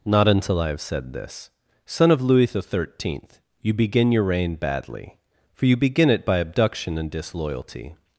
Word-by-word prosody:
"Not 105 0 +4
until 100 -3 +2
I 80 -2 -2
have 75 - -6
said 65 -1 -7
this: - - -12 0.3
'Son 165 0 +3
of 155 -6 +4
Louis 130 -1 +4
the 100 -5 -4
Thirteenth., - - -7 0.2
you 110 0 -1
begin 115 +2 +2
your 110 -3 +3
reign 90 -3 -2
badly, 70 -4 -7 0.3
for - - -2
you 125 -1 +5
begin 140 +5 +3
it 115 -5 +2
by 95 -4 +1
abduction 85 0 -1
and 80 -1 -6
disloyalty! 80 -4 -9
100 Hz, 175 wpm, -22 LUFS, 80-120 Hz, 0.3 s, you